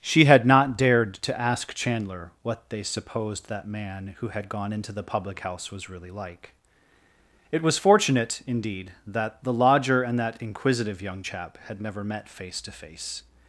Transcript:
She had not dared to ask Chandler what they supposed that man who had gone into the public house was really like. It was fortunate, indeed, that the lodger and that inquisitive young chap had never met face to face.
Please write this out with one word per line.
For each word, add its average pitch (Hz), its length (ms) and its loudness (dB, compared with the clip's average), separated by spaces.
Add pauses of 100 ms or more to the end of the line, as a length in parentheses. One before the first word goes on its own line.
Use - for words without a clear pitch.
She 160 220 6
had 135 220 10
not 135 320 6
dared 117 420 4
to 120 200 -6
ask 120 340 -2
Chandler 98 560 -6 (100)
what 117 280 -6
they 107 120 -6
supposed 107 680 -6
that 104 180 -8
man 98 500 -10
who 110 120 -8
had 98 200 -8
gone 104 240 -6
into 107 180 -8
the 101 120 -8
public 98 380 -6
house 90 300 -10
was 98 200 -14
really 90 200 -16
like. 92 440 -14 (1000)
It 160 100 -2
was 160 140 2
fortunate, 190 680 4
indeed, 104 460 -6 (140)
that 110 360 -4
the 123 120 -2
lodger 127 500 4
and 120 160 -2
that 113 200 -4
inquisitive 110 600 -2
young 95 220 -10
chap 90 380 -12 (100)
had 101 120 -10
never 104 220 -8
met 104 260 -8
face - 340 -12
to 101 100 -16
face. - 500 -14 (260)